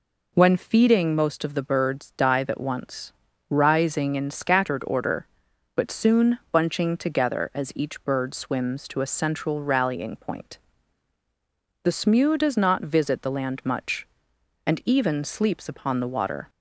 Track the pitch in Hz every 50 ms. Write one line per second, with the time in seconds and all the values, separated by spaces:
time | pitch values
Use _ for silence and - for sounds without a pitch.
0 | _ _ _ _ _ _ _ 180 180 185 185 175 - _ - 226 240 240 233 196
1 | 170 160 156 156 156 151 - - - 147 143 139 135 - 139 135 131 131 135 135
2 | - - _ - 143 131 127 131 135 - - - 135 135 127 127 - - - -
3 | - - _ _ _ _ _ _ _ _ 147 143 143 151 156 160 170 165 151 147
4 | 143 139 139 139 139 139 - - - - 180 190 190 - 143 127 - - 135 127
5 | - - 80 - - _ _ _ _ _ _ _ _ _ _ - 226 - - -
6 | - 220 226 233 233 233 240 - _ _ - 165 165 165 - - 170 170 170 -
7 | - 175 147 135 127 120 120 - 82 - _ 143 139 139 - - 147 151 - -
8 | _ 143 135 131 127 131 - - - _ 135 127 127 123 127 139 - - - 135
9 | 131 - - - 160 156 156 - - 160 151 147 143 143 135 131 127 127 127 -
10 | 90 113 - _ _ - - - - _ - _ _ _ _ _ _ _ _ _
11 | _ _ _ _ _ _ _ _ _ _ _ _ _ _ _ _ _ 175 - -
12 | - 208 214 240 269 302 311 294 311 294 247 214 196 180 185 - - 151 147 160
13 | 147 - 131 - - 135 135 139 135 131 131 - _ 131 127 - _ - - -
14 | - _ _ _ _ _ _ _ _ _ _ _ _ - 165 - - - 254 277
15 | 226 175 151 147 147 - - - 208 220 180 - - - 143 - - 139 127 123
16 | 123 123 127 123 98 95 71 73 - _ _ _